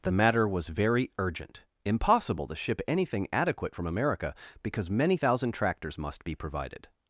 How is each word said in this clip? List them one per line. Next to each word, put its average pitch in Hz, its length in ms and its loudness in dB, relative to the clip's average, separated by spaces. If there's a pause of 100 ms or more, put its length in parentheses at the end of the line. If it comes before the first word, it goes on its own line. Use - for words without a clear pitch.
The 92 80 0
matter 110 360 6
was 92 220 -2
very 113 500 2
urgent. - 440 -4 (220)
Impossible 110 640 2
to 78 80 -8
ship - 320 -4
anything 151 440 0
adequate 139 440 -2
from 85 120 -6
America 92 480 -2 (300)
because 101 260 -4
many 147 280 2
thousand 127 400 2
tractors 87 440 -2
must 73 280 -6
be 80 100 -4
provided. 69 540 -8 (200)